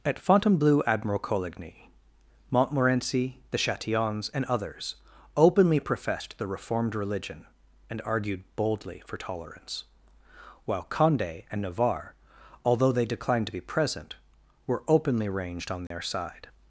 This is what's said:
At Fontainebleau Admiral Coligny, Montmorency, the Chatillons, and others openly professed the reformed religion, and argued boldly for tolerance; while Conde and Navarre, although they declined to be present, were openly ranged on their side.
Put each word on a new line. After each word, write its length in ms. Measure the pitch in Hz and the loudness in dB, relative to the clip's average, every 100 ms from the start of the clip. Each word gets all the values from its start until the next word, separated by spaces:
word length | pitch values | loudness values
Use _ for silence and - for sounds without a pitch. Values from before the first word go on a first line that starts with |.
At 140 | 151 131 | -2 -2
Fontainebleau 640 | - 202 214 175 147 147 117 | 4 6 6 4 6 4 4
Admiral 320 | 110 107 101 | 0 0 -2
Coligny, 720 | - 101 87 87 82 - - - _ _ _ _ - | 0 -2 -2 -8 -16 -18 -20 -20 _ _ _ _ -2
Montmorency, 920 | 127 131 147 127 127 - 127 127 127 - | 2 2 2 2 2 0 -2 -2 -8 -8
the 80 | 120 | -2
Chatillons, 720 | - 101 - 110 110 107 104 | -2 -4 -2 0 0 -4 -6
and 120 | - | -6
others 500 | - 123 92 - - - - - - - | -2 -2 -4 -8 -12 -12 -20 -20 -6 6
openly 420 | 170 175 180 156 | 6 8 6 4
professed 600 | - 123 - 92 - - | 0 -4 -2 -4 -8 -8
the 80 | 98 | -6
reformed 480 | 95 - 117 113 | -6 -2 -2 0
religion, 500 | 107 101 101 - 76 - _ _ _ - | -2 -4 -4 -6 -14 -18 _ _ _ -12
and 140 | 110 | -8
argued 400 | - 110 101 92 95 | -2 -2 -2 -6 -8
boldly 480 | - 107 107 95 87 | -4 -2 -2 -6 -14
for 120 | - - | -12 -10
tolerance; 680 | - 87 82 82 - - - _ _ _ _ - - - | -8 -10 -10 -16 -12 -12 -12 _ _ _ _ -20 -20 -14
while 160 | - 95 | -4 -4
Conde 600 | - - 156 135 87 82 | -4 2 4 4 -2 -6
and 180 | - 104 | -8 -6
Navarre, 540 | 98 90 120 80 - - _ - - - | -6 0 0 0 -8 -20 _ -20 -20 -4
although 260 | 123 120 131 | 0 4 4
they 140 | 123 | 2
declined 400 | 113 120 - 120 | -2 -4 0 0
to 60 | 107 | 0
be 100 | 95 | -6
present, 540 | - - 151 - - - _ _ _ _ | -4 -2 -2 -4 -12 -20 _ _ _ _
were 160 | - 123 - | -4 -4 4
openly 420 | 156 156 120 104 | 4 4 0 0
ranged 400 | 95 90 87 - | -2 -4 -6 -6
on 140 | 92 | -6
their 180 | 87 85 | -6 -8
side. 460 | - 95 85 - - _ _ | -6 -6 -6 -10 -20 _ _